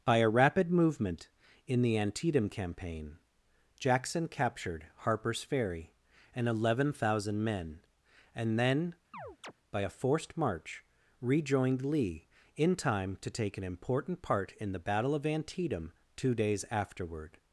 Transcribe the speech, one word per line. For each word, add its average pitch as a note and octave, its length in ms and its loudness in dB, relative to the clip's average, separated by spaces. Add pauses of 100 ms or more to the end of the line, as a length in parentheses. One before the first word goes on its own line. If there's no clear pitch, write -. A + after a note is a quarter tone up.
By A#2 140 4
a A2+ 120 6
rapid C#3+ 420 6
movement D3 580 2 (380)
in B2 160 4
the A#2 120 4
Antietam G#2+ 540 2
campaign E2 680 -8 (640)
Jackson C3 480 0
captured G2 600 -4 (100)
Harper's A2+ 460 -2
Ferry F2+ 500 -2 (400)
and A#2+ 140 0
eleven A#2 440 2
thousand G#2+ 520 0
men, E2+ 380 -4 (520)
and A2+ 240 0
then, C#3 380 0 (760)
by G2+ 120 -2
a F#2+ 100 -2
forced - 480 -2
march, A2 460 -4 (360)
rejoined C3 640 2
Lee B2+ 440 -2 (280)
in F3 200 2
time G2 460 -2
to A2 100 -8
take G#2 260 -4
an F#2+ 60 -6
important B2+ 580 -4
part G2 380 -2
in G#2 100 -4
the F#2 80 -4
battle A2 380 0
of D3 100 -4
Antietam D3+ 680 -4 (240)
two B2+ 200 0
days G#2 340 0
afterward. E2 680 -6 (140)